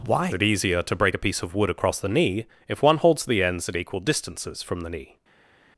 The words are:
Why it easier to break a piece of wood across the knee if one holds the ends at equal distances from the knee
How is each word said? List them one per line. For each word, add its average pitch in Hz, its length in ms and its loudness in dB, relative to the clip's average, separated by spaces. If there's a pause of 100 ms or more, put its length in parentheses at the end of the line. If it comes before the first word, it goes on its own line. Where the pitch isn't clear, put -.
Why 78 300 0
it 92 100 0
easier 95 380 2
to - 140 -4
break 95 200 2
a - 60 -6
piece - 240 -2
of 85 100 -8
wood 98 160 2
across 90 300 0
the 98 100 -4
knee 110 380 0 (200)
if - 140 -6
one 156 160 6
holds 165 300 4
the 107 160 2
ends 90 260 0
at 90 80 -6
equal 90 240 -4
distances - 640 -4
from 87 180 -6
the 82 80 -6
knee 78 300 -12 (600)